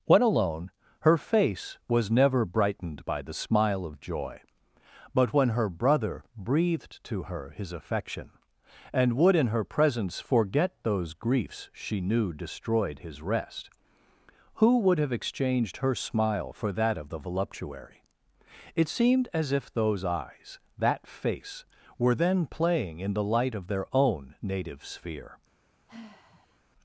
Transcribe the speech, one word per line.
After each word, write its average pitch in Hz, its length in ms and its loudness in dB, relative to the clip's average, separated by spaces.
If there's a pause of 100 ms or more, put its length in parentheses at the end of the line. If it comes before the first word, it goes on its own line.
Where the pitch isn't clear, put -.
When 202 180 6
alone, 95 480 0 (300)
her 160 160 6
face 151 600 0 (100)
was 117 240 2
never 127 320 4
brightened 92 600 0
by 76 160 -2
the 78 120 -10
smile 104 520 0
of 76 140 -10
joy; 71 420 -6 (720)
but 127 180 2
when 135 180 4
her 113 200 0
brother 104 540 0 (120)
breathed 147 680 -2
to 98 200 -4
her 78 260 -6
his 85 220 -8
affection, 87 600 -6 (600)
and 127 240 2
would 180 200 4
in 147 120 2
her 110 160 0
presence 120 560 0
forget 123 640 0
those 92 300 -2
griefs 117 580 -2
she - 300 -6
knew 101 320 0
destroyed 87 680 -2
his 76 220 -12
rest, - 480 -4 (880)
who 247 240 6
would 185 180 4
have 147 140 0
exchanged 127 680 -2
her 131 160 0
smile 107 580 -2
for 107 200 -4
that 110 260 0
of 73 120 -10
the 80 100 -6
voluptuary? 82 840 -6 (720)
It 165 140 2
seemed 247 440 2
as 156 180 0
if 139 200 0
those 107 320 2
eyes, - 560 -4 (200)
that 120 260 0
face - 580 -6 (360)
were 123 160 4
then 175 320 2
playing 131 520 -2
in 98 140 -2
the 104 100 0
light 117 300 0
of 95 140 -8
their 98 260 -2
own 90 480 0
native 90 440 -6
sphere. 73 540 -12 (1500)